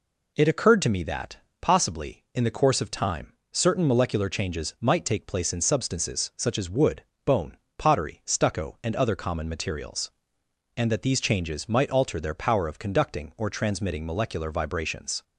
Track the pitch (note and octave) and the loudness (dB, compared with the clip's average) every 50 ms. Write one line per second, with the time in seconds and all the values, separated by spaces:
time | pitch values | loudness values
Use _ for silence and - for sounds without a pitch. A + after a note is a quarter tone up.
0 | _ _ _ _ _ _ _ - D3+ D#3+ D3+ - - - A#3 G3+ - B2 G2+ F#2 | _ _ _ _ _ _ _ 2 4 4 2 4 6 6 6 6 4 2 0 0
1 | E2 E2 D2+ C2 - - - - _ _ _ _ - - F3+ F#3 - - E2 D#2 | 0 -2 -4 -4 -6 -8 -12 -20 _ _ _ _ 2 4 4 4 4 0 -4 -6
2 | D2+ C2+ - _ _ _ _ B2 A#2+ A2+ - - - C3+ B2+ - A#2 - - - | -8 -10 -10 _ _ _ _ 0 0 0 2 4 4 4 4 2 -2 -4 -4 -2
3 | - G2 E2+ C#2+ B1 - _ _ _ _ - - - F3+ E3 F#3 F3 C#3+ A#2+ A#2+ | -2 -2 -2 -4 -8 -14 _ _ _ _ -4 2 2 2 4 4 2 4 6 4
4 | B2+ - - G#2+ G2 F#2+ - - G2+ F#2 D#2+ E2 D#2 - - _ A2+ A#2+ E3 E3+ | 4 4 2 0 0 0 -2 -2 -2 -2 -2 -4 -6 -6 -8 _ 2 2 2 2
5 | - - A2 G2 _ - - F#2 F2 - - F2 - - D3+ C3 - - - E2 | 2 -2 -2 -2 _ -4 -4 -2 -2 -2 -4 -2 0 0 0 0 -2 -4 -4 -4
6 | - - C2+ - - - _ - - B2 - - G2 E2+ F#2 B2 D#3 A#2 D2+ - | -4 -4 -4 -6 -6 -6 _ -4 -4 -2 -2 -2 -6 -4 0 2 2 2 0 -4
7 | _ _ _ _ _ - C#3 G#2 D2+ C#2 - _ _ _ _ - - D#3 D3 G#2 | _ _ _ _ _ 2 2 2 0 -4 -12 _ _ _ _ 0 2 4 4 4
8 | D#2 C#2+ - _ _ - - - D#3 B2 - - D#2+ C2+ - _ - A2+ G#2+ - | 0 -6 -8 _ _ -6 0 0 0 0 0 -2 -6 -8 -10 _ -6 -4 0 0
9 | C3+ A2 G2 - - F#2+ F2 D#2+ D#2 D#2+ D#2+ E2 - - D#2+ C#2+ A#1+ A1 - - | 0 0 0 -2 -2 -4 -4 -2 -4 -6 -6 -4 -4 -4 -4 -6 -8 -8 -8 -8
10 | - - _ _ _ _ _ _ _ _ _ _ _ _ _ - A#2 A2+ A2 G#2 | -8 -8 _ _ _ _ _ _ _ _ _ _ _ _ _ -2 0 0 0 0
11 | - C3 C3+ - - - A2+ F#2+ E2+ D#2+ D#2 D2 - - G#2+ B2 C#3+ - - C3 | 0 0 0 0 2 0 0 0 0 -4 -6 -6 -4 0 0 0 2 2 2 0
12 | C3+ - - E2 D#2 D#2 D#2 - - - A#2 G2+ E2+ D#2 - - - G2+ F#2+ D3 | 0 0 -2 -4 -4 -4 -6 -2 0 2 2 2 2 -2 -6 -6 -6 -2 0 0
13 | D3+ - - D#2+ D2 D#2 - - A2 G#2 - - A2+ G#2+ G2+ F2 G#2 F#2 E2 D#2 | 0 0 -4 -10 -10 -10 -8 -6 -4 -4 -2 -2 -2 -2 -2 0 -2 -2 -2 -4
14 | D#2+ E2 E2 G2 A2+ - - E2+ D#2+ D#2 D2+ E2 D#2+ D2+ F2+ E2 D#2+ - - - | -4 -4 -2 -2 -2 -2 -4 -4 -4 -2 -2 -2 -4 -2 -4 -4 -4 -4 -8 -8
15 | - - - - _ _ _ | -8 -8 -8 -8 _ _ _